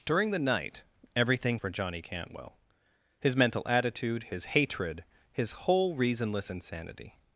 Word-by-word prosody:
During 190 +8 +3
the 195 - 0
night 125 - -1 0.3
everything 120 -1 +3
for 105 -4 -4
Johnny 90 -2 -4
Cantwell; - - -10 0.6
his 135 -2 +2
mental 125 -3 +5
attitude, 120 -1 +1
his 90 -6 -7
hatred, 145 -2 +1 0.3
his 115 -3 -2
whole 185 -1 +2
reasonless 115 -6 0
insanity. 85 -2 -10
120 Hz, 130 wpm, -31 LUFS, 100-135 Hz, 0.6 s, mental